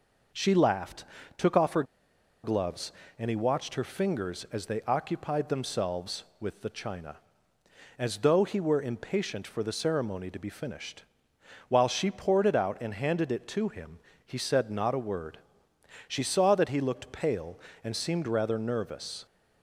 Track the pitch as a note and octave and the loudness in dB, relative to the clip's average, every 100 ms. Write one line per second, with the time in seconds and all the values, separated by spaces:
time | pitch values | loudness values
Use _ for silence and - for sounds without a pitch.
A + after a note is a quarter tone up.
0 | _ _ _ - G3 F3+ C3 F#2+ F#2 - | _ _ _ 0 4 6 6 4 -4 -14
1 | - - - - F#3 F3 E3 E3 C#3 _ | -18 -20 -20 0 4 4 4 0 -4 _
2 | _ _ _ _ A2 G#2+ F2+ - - - | _ _ _ _ 0 0 0 -4 -12 -14
3 | - - A#2 A2 A#2 C#3 - - B2 - | -20 -6 -4 0 0 0 -4 -6 -6 -2
4 | G3 D3 F#2 F2 - G#2+ F#2+ A2 - C3+ | -2 0 -4 -8 -8 -8 -4 -4 0 -2
5 | - E3+ - D3+ C#3+ C#3 B2 - F#2 F2+ | 0 -6 -2 -4 -2 -4 -2 -2 -2 -4
6 | F#2 - - _ G#2 - G#2+ - A2+ F2+ | -6 -12 -12 _ -8 -6 -10 -8 -8 -8
7 | D#2+ - _ _ _ _ _ - - - | -12 -16 _ _ _ _ _ -20 -20 -6
8 | B2 - D3 F3 G3+ G3+ D#3+ D3 B2 A#2 | -4 2 6 6 4 0 2 2 0 -8
9 | - G3 - - - - G#2+ - D#3+ D#3 | -4 -4 -2 -8 -6 -4 -4 -2 0 0
10 | A2+ F#2+ F#2 F#2+ G2+ - D#3 - - - | -2 -4 -6 -8 -8 -8 -10 -8 -14 -16
11 | _ _ _ _ - - - B2+ B2+ - | _ _ _ _ -20 -20 4 6 6 2
12 | G3 - - F#3+ G3+ C#3 F#2+ G#2 A2+ G2+ | -2 0 2 4 4 4 0 -2 -8 -4
13 | C#3 E3+ D3+ A#2 - G3+ A3 - D#2+ E2 | -2 0 0 -2 -2 -4 -2 -4 -14 -18
14 | _ _ _ B2+ - C3+ A2+ G#2 A2 C3 | _ _ _ -8 2 2 2 -2 0 -2
15 | A2 F#2 D#2 - _ _ _ _ _ - | -4 -4 -6 -14 _ _ _ _ _ -20
16 | - - B2+ - F#3+ G3 E3 C#3 C3+ A#2+ | -8 -4 0 4 6 6 4 2 0 -2
17 | - - D#3+ G2+ E2 F2+ - - A2+ A2+ | -8 -2 0 0 -4 -14 -20 -10 -8 -4
18 | - E3+ C3 A2+ A2 A2+ A2+ A#2+ F#2+ C#2+ | -2 -2 0 0 2 0 0 -2 -4 -8
19 | - - - _ _ _ | -12 -14 -16 _ _ _